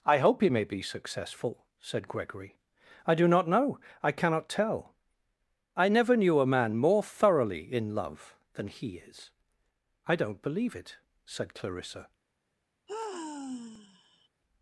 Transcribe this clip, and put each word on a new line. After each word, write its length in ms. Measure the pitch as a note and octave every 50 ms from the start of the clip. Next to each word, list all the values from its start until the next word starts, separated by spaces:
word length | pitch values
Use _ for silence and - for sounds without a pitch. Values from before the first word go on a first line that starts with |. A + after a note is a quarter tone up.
| _
"I 140 | D3 D3
hope 240 | C#3 C#3 G3+ B3+ B3+
he 80 | A3 E3+
may 160 | B2+ A2+ G2+
be 180 | - G#2 F#2+
successful," 840 | F2 - - G2 - - - - E2+ - - - - B2 - _ _ _ _ _
said 300 | - - - A2+ G2+ -
Gregory. 480 | - A2+ F2 - - G2 F#2+ G2 _ _ _ _ _ _ _ - - - _
"I 80 | - E3
do 140 | D#3+ E3+ F3
not 220 | E3+ F3+ F3+ D#3+
know. 300 | F3+ A3+ C#4+ C4+ - - _ - - _
I 100 | - D3+
cannot 360 | D3+ - - E3+ D#3+ D#3+ - -
tell." 460 | - - G#3+ A3 D#3+ F2 - - _ _ _ _ _ _ _ _ _ _ _ _ _ _ _ _ _
"I 140 | F3+ F3+ G3+
never 260 | G#3 A#3 A#3+ A3 B3
knew 240 | A3+ G3 F3 D#3+ C#3+
a 60 | C3+
man 320 | C3 C3 C3 A#2+ A2 G#2+ A2+
more 240 | B2+ E3 G3+ G#3+
thoroughly 680 | F#3+ - - - - G#3 F3+ D3 A#2+ G#2 F2+ D#2 E2+ A2+
in 240 | B2+ A#2+ A2 G#2+ G#2
love 440 | G#2+ F2+ D2 D#2 - - - _ _ _ _ _
than 140 | - G#2+ G2+
he 280 | - - D3+ A2+ F2+
is." 360 | E2 - - - - - - _ _ _ _ _ _ _ _ _ _ _ _ _ _ _
"I 100 | - E3+
don't 240 | E3+ D3 G#2+ G2+ F#2
believe 340 | - D3+ D3+ G3 A#3+ A#3+ -
it," 260 | F2+ - - - - _ _ _ _ _
said 280 | - - - A2+ F#2 -
Clarissa. 540 | - - G2+ F2+ F2+ F2+ - - F#2+ F2 _ _ _ _ _ _ _ _ _ _ _ _ _ _ _ _ - G4+ A4+ A4+ G#4+ F#4+ F4 D#4+ D4+ D4+ C#4+ C#4 C4 B3+ A#3+ A#3 A3+ A3 G#3+ G#3 G3 F#3+ F#3 _ _ _ _ _ _ _ _ _ _ _ _